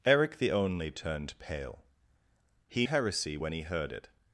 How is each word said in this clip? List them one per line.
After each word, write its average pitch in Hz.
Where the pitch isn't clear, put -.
Eric 143
the 123
Only 90
turned 76
pale. 69
He 120
heresy 117
when 78
he 80
heard 78
it. -